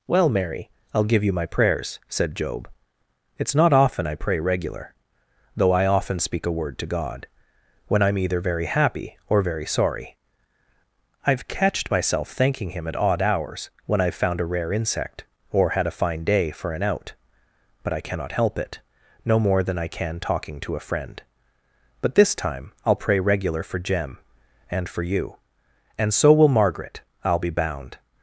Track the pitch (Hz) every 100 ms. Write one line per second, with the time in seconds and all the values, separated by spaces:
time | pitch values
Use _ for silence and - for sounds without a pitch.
0 | - 175 165 107 87 65 - _ _ 113
1 | 107 110 101 90 85 - 107 78 - -
2 | _ - 82 - 76 60 - - _ _
3 | _ _ _ - 135 143 165 135 135 -
4 | 80 76 - 87 87 92 80 52 - _
5 | _ _ _ _ _ - 95 92 95 98
6 | - 90 - 85 87 82 76 69 78 87
7 | 71 62 - _ _ _ _ _ _ 104
8 | 98 101 92 90 92 85 82 147 147 -
9 | - _ _ 107 92 80 76 - 95 57
10 | - _ _ _ _ _ _ _ _ _
11 | _ _ - 135 - - 196 - - 95
12 | - 78 76 - 131 135 92 85 80 -
13 | 101 87 98 92 73 - - _ - 101
14 | 90 - 92 87 85 87 82 104 110 -
15 | - - - _ _ 101 90 95 87 -
16 | 87 82 82 101 82 - 87 80 101 80
17 | - - _ _ _ _ _ _ - 80
18 | - 87 67 - 113 - - - _ _
19 | _ _ 113 113 104 95 95 90 82 -
20 | 85 82 - 85 - 71 - 76 - 82
21 | 67 53 _ _ _ _ _ _ _ _
22 | 127 - 202 - 82 67 71 _ - 101
23 | - 101 95 101 92 80 - 92 87 92
24 | 73 60 _ _ _ _ _ 92 90 -
25 | 87 95 60 - _ _ _ _ _ -
26 | 107 - 151 151 151 123 101 - - -
27 | _ _ 95 87 85 80 80 71 65 -
28 | _ _